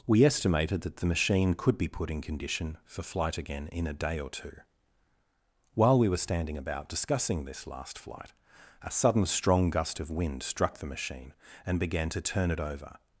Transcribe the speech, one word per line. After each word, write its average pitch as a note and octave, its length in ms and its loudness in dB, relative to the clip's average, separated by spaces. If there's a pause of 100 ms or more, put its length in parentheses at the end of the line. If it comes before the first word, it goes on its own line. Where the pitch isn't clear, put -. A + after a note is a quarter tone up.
We A2+ 180 8
estimated F2 560 2
that E2 160 -8
the - 80 -2
machine F#2 480 4
could A2+ 240 2
be E2+ 100 -2
put D#2+ 220 -6
in D#2 120 -4
condition D2+ 640 -6
for - 180 -10
flight E2 340 -2
again D2 340 -8
in E2+ 160 -2
a D2 60 -4
day D#2 260 -4
or C#2 100 -6
two. - 280 -12 (1160)
While B2 260 6
we A2 100 6
were F2+ 80 2
standing E2+ 400 -2
about C#2+ 320 -8
discussing G2 560 -2
this C2+ 220 -12
last C2+ 300 -12
flight, - 360 -14 (480)
a F2 100 -8
sudden A2 340 4
strong F#2 440 4
gust D#2+ 300 -2
of D2+ 100 -6
wind D#2 340 -2
struck - 360 -2
the - 60 -8
machine C2+ 480 -10 (320)
and F2+ 140 0
began E2 300 0
to E2 120 -4
turn F2+ 300 0
it D#2+ 80 -2
over. C#2+ 380 -8 (220)